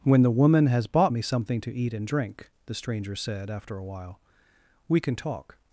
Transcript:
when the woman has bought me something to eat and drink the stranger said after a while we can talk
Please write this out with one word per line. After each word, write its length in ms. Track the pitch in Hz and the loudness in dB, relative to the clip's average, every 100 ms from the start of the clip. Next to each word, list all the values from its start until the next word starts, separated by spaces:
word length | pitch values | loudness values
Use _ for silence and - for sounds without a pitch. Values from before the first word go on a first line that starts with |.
when 200 | 135 135 | 6 6
the 80 | 123 | 6
woman 360 | 117 147 160 147 | 6 6 6 4
has 200 | 123 110 | 2 0
bought 260 | 160 180 | 2 2
me 100 | 117 | 0
something 400 | - 123 110 117 | -2 -4 -2 -6
to 120 | 117 | -6
eat 200 | 120 120 | -6 -4
and 140 | 110 107 | -4 -4
drink 420 | 147 104 - - _ - | -4 -4 -10 -20 _ -12
the 80 | |
stranger 400 | 113 - 110 98 | -10 -6 -6 -6
said 360 | 98 - 101 101 | -8 -8 -8 -8
after 260 | 104 - 98 | -10 -10 -12
a 80 | |
while 340 | 95 95 90 92 _ _ _ _ _ _ _ | -10 -12 -14 -16 _ _ _ _ _ _ _
we 140 | 165 | 0
can 140 | 147 | 0
talk 440 | 117 156 104 - - _ | -4 -6 -10 -12 -20 _